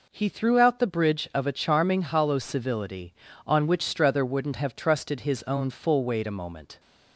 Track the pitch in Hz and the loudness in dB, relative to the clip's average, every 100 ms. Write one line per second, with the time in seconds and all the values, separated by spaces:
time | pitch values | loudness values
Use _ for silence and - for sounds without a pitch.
0 | _ - 208 - 226 240 247 247 233 170 | _ -4 -4 0 2 6 4 4 -2 2
1 | 160 156 - 139 135 135 - 156 180 190 | 2 2 -2 -2 -2 -4 0 2 4 0
2 | 151 160 151 139 - 139 123 113 98 95 | 0 0 2 0 -2 -4 -2 -4 -4 -8
3 | 87 _ - - - 151 151 175 - - | -12 _ -20 -18 0 0 2 0 -2 2
4 | 147 139 127 135 139 135 139 - 165 151 | 2 4 0 -2 -4 -4 -6 -2 0 0
5 | - 139 143 131 - 139 135 - - 147 | -2 -6 -2 -4 -2 -2 -4 -4 0 0
6 | 123 113 107 101 87 82 73 - _ _ | 0 -2 -2 -6 -8 -12 -16 -20 _ _
7 | _ | _